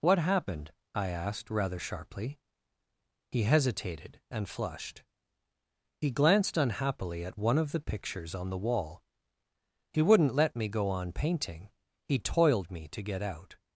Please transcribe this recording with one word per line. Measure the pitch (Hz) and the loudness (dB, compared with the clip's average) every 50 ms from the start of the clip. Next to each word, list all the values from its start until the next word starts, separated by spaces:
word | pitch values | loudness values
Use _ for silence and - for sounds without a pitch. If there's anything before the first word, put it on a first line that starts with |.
"What | - 165 196 185 | 6 4 4 4
happened?" | 151 180 196 185 - - 85 76 76 - _ _ _ _ - | 4 2 0 0 0 -2 -6 -6 -6 -10 _ _ _ _ -4
I | 107 98 | -2 -2
asked, | 92 87 87 85 98 107 - - - | 0 -2 -2 -2 -4 -4 -6 -8 -2
rather | 110 107 98 92 90 87 | 0 0 0 0 -2 -4
sharply. | - - 98 92 90 _ - 101 107 135 147 _ _ _ _ _ _ _ _ _ _ _ _ _ _ _ _ _ _ _ | -6 -6 -8 -8 -8 _ -8 -6 -6 -6 -8 _ _ _ _ _ _ _ _ _ _ _ _ _ _ _ _ _ _ _
He | - 120 107 | -2 0 2
hesitated | 107 143 156 135 127 107 - - 95 82 78 - - - - _ _ | 4 4 4 4 2 -2 -2 -6 -6 -6 -6 -10 -14 -16 -16 _ _
and | - 113 104 - | -4 -4 -4 -4
flushed. | - - 113 85 - - - - - - - _ _ _ _ _ _ _ _ _ _ _ _ _ _ _ _ _ _ _ | -4 -4 -4 -4 -4 -8 -12 -12 -14 -18 -20 _ _ _ _ _ _ _ _ _ _ _ _ _ _ _ _ _ _ _
He | - 143 | -4 -2
glanced | 117 - 143 156 190 214 196 - - | 2 4 4 6 6 4 2 0 0
unhappily | 165 143 123 107 - 135 139 - - 98 87 85 85 87 | 0 0 0 0 0 -2 -2 -2 -2 -6 -4 -4 -4 -6
at | 92 - | -6 -6
one | 104 104 113 127 | 0 2 2 2
of | 156 160 143 | 2 2 0
the | - 151 | -4 -4
pictures | - - 107 101 - - - 92 82 82 90 | -2 -4 -6 -4 -6 -8 -8 -8 -8 -6 -6
on | 92 92 95 | -4 -4 -4
the | 92 | -4
wall. | 92 98 117 123 104 82 80 87 - _ _ _ _ _ _ _ _ _ _ _ _ _ _ _ _ _ _ - | -2 -2 0 0 0 -2 -4 -10 -14 _ _ _ _ _ _ _ _ _ _ _ _ _ _ _ _ _ _ 0
"He | 156 | 0
wouldn't | 156 180 220 196 156 131 117 | 6 6 8 8 6 4 4
let | 139 156 147 _ | 2 2 2 _
me | 117 110 | -4 -4
go | 104 104 110 101 98 | -2 0 0 0 0
on | 95 92 90 90 - | 0 0 -2 -4 -4
painting. | - - 160 180 156 - - 82 80 92 - _ _ _ _ _ _ _ | -2 0 0 0 -2 -2 -6 -8 -12 -14 -18 _ _ _ _ _ _ _
He | - 143 120 | -2 -2 0
toiled | - - - 165 170 156 123 101 90 82 | 0 0 2 4 6 6 6 4 0 -4
me | 90 82 80 76 | -8 -8 -8 -8
to | - - | -8 -8
get | 98 101 98 92 | -4 -4 -4 -2
out." | 104 101 87 - - _ - _ _ _ _ | -4 -4 -6 -8 -12 _ -20 _ _ _ _